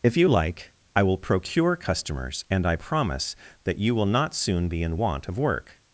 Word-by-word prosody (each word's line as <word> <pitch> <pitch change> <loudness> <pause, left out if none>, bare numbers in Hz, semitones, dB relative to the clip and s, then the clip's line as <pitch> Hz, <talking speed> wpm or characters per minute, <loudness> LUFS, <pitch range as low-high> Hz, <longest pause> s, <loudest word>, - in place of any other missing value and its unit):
If 120 -1 +4
you 175 +2 +8
like 85 - +2 0.2
I 100 - +6
will 95 0 +3
procure 165 - +1
customers, 70 - -4
and 95 -1 +1
I 85 -2 +2
promise 65 -4 -2 0.3
that - - -2
you 115 +4 +2
will 105 -2 +2
not 125 +10 +2
soon 90 -4 +1
be 85 -1 -3
in 80 0 -3
want - - -2
of - - -7
work." - - -2
95 Hz, 200 wpm, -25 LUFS, 85-120 Hz, 0.3 s, you